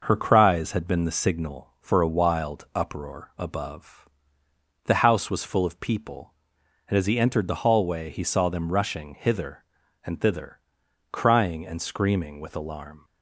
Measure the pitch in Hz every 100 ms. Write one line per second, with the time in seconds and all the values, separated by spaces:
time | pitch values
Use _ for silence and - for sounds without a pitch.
0 | - 104 - 113 104 85 82 92 87 87
1 | 82 - - 82 78 67 - _ - 95
2 | 82 82 87 82 76 73 - - 82 76
3 | 71 73 - - 85 78 71 76 - -
4 | _ _ _ _ _ _ _ _ - 104
5 | 120 110 - 92 - 98 90 - - 110
6 | - 69 - _ _ _ _ _ _ 101
7 | 95 117 120 120 90 85 120 113 87 85
8 | 80 80 87 101 90 87 82 87 - 80
9 | 73 76 120 104 71 76 _ _ _ _
10 | - 85 110 80 73 - _ _ _ _
11 | _ - 120 117 95 80 78 82 - -
12 | 98 101 76 73 78 80 78 76 73 76
13 | 76 _